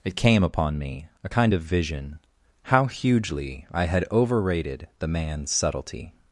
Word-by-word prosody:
It 95 Hz, -1 st, -5 dB
came 115 Hz, -4 st, +5 dB
upon 75 Hz, -3 st, -1 dB
me 70 Hz, +2 st, -10 dB
a 95 Hz, -, -8 dB
kind 110 Hz, +2 st, +3 dB
of 90 Hz, -4 st, 0 dB
vision 80 Hz, -3 st, -3 dB, 0.5 s
how 130 Hz, +1 st, +5 dB
hugely 110 Hz, -, -1 dB
I 85 Hz, +1 st, 0 dB
had 90 Hz, +2 st, 0 dB
overrated 95 Hz, -, 0 dB
the -, -, -4 dB
man's 80 Hz, -3 st, -4 dB
subtlety. -, -, -2 dB
85 Hz, 150 wpm, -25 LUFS, 75-110 Hz, 0.5 s, came